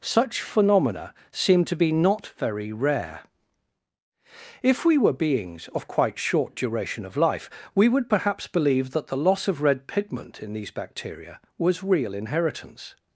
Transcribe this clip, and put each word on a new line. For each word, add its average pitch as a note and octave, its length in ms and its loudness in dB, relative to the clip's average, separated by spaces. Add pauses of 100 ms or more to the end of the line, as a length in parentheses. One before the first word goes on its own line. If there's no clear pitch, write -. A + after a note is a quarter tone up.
Such - 400 0
phenomena E3+ 720 2 (180)
seem F3+ 340 4
to F3 100 -4
be D#3+ 160 2
not F3+ 360 2 (100)
very G#2+ 360 -4
rare. G#2+ 480 -2 (1400)
If B3+ 200 2
we D#4+ 140 6
were G3+ 160 4
beings A2+ 640 -2
of - 120 -4
quite A#2+ 300 0
short - 380 -2
duration A2 500 -4
of F#2+ 120 -8
life, C#3 320 0 (260)
we G#3 120 6
would B3 220 0
perhaps - 380 0
believe C3 440 2
that D3+ 160 -2
the C3+ 100 -4
loss F3 300 2
of D#3 140 -2
red C#3 260 2
pigment - 540 -6
in G#2+ 120 -8
these G#2+ 180 -6
bacteria E2 680 -10 (180)
was F3 260 0
real D#3 300 0
inheritance. A#2 800 -6 (200)